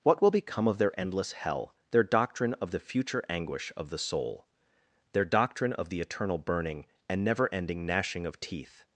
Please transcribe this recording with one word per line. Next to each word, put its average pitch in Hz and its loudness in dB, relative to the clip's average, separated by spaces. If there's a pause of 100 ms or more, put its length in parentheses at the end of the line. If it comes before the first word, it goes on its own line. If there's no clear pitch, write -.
What 156 4
will 202 8
become 147 0
of 107 2
their 104 2
endless 92 -2
hell 71 -4 (160)
their 117 6
doctrine 117 2
of 90 -4
the 90 -2
future 127 -2
anguish 80 -4
of 78 -6
the 76 -6
soul; 62 -4 (680)
their 101 4
doctrine 123 2
of 82 -4
the 87 -4
eternal 92 -2
burning 80 -2 (240)
and 98 0
never 110 2
ending 87 -4
gnashing 87 -2
of 80 -6
teeth. - -10 (120)